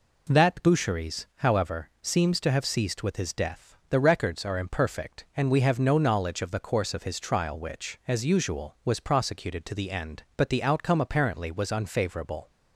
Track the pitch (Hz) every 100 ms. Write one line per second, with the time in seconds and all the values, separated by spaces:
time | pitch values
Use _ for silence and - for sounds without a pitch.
0 | _ _ - 139 175 - 170 175 - 85
1 | 80 - - _ 135 101 87 82 - _
2 | - 175 175 175 156 131 - - 98 -
3 | 104 - 90 - 82 82 - - _ 135
4 | 143 170 90 - 101 92 92 - 131 -
5 | - - - - 135 135 131 123 131 151
6 | 147 107 90 85 87 98 - 113 95 92
7 | 95 - - 107 80 78 80 - - -
8 | - 120 131 190 - 73 73 _ - 113
9 | - 139 - - 92 82 - 98 95 92
10 | 80 76 - - 143 127 120 156 - 170
11 | 131 151 131 82 82 85 101 110 104 -
12 | 90 85 78 78 - _ _